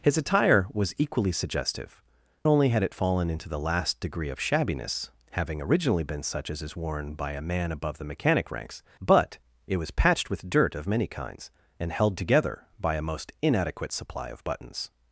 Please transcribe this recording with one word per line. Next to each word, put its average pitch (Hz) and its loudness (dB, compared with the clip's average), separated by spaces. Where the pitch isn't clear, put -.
His 143 4
attire 156 4
was 104 0
equally 113 2
suggestive; - -4
only 143 6
had 113 4
it 95 0
fallen 92 2
into 78 -4
the 78 -4
last 82 -2
degree 80 -4
of 65 -6
shabbiness - -2
(having 78 -4
originally 113 2
been 73 -4
such - -6
as 76 -6
is 76 -8
worn 76 -4
by 73 -4
a 71 -6
man 87 0
above 76 -4
the 73 -6
mechanic 139 0
ranks), 55 -10
but - 4
it 95 0
was 85 -2
patched - 4
with 92 -6
dirt 123 2
of 78 -4
many 107 2
kinds, - -10
and 85 -2
held 107 0
together 90 0
by 80 0
a 78 -2
most - -8
inadequate 98 0
supply - -8
of 57 -14
buttons. - -8